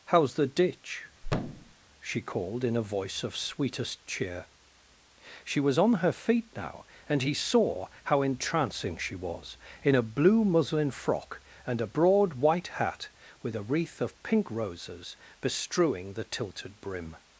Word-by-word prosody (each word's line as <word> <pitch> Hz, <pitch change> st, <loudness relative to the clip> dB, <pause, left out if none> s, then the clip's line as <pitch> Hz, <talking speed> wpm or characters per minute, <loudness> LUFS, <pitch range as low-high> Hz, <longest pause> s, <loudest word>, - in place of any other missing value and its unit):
"How's 165 Hz, -8 st, +5 dB
the 145 Hz, -3 st, +2 dB
ditch?" 180 Hz, +7 st, -1 dB, 0.9 s
she -, -, -4 dB
called 120 Hz, +2 st, -5 dB
in 120 Hz, -1 st, +1 dB
a 110 Hz, -3 st, -1 dB
voice 100 Hz, -1 st, -3 dB
of -, -, -5 dB
sweetest -, -, -3 dB
cheer. 90 Hz, 0 st, -5 dB, 1.0 s
She 150 Hz, -, 0 dB
was 140 Hz, -2 st, +3 dB
on 235 Hz, +4 st, +7 dB
her 185 Hz, -6 st, +3 dB
feet 230 Hz, 0 st, +1 dB
now, -, -, -10 dB, 0.2 s
and 145 Hz, -3 st, +2 dB
he 145 Hz, +3 st, +1 dB
saw 230 Hz, -, +2 dB, 0.2 s
how 145 Hz, -1 st, +3 dB
entrancing 135 Hz, -2 st, -1 dB
she -, -, -3 dB
was, -, -, -8 dB, 0.3 s
in 140 Hz, -1 st, +6 dB
a 120 Hz, -3 st, +3 dB
blue 185 Hz, -, +6 dB
muslin 160 Hz, -5 st, +3 dB
frock -, -, -4 dB, 0.2 s
and 120 Hz, -2 st, -2 dB
a 110 Hz, -3 st, -3 dB
broad 180 Hz, -, +5 dB
white 155 Hz, +7 st, +3 dB
hat -, -, -3 dB, 0.3 s
with 115 Hz, -2 st, -5 dB
a 110 Hz, -, -4 dB
wreath 155 Hz, +9 st, -2 dB
of -, -, -4 dB
pink 215 Hz, -3 st, +1 dB
roses 105 Hz, -6 st, -7 dB, 0.2 s
bestrewing 100 Hz, -, 0 dB
the -, -, -6 dB
tilted 105 Hz, +2 st, -7 dB
brim. 85 Hz, -4 st, -9 dB
140 Hz, 150 wpm, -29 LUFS, 110-175 Hz, 1.0 s, on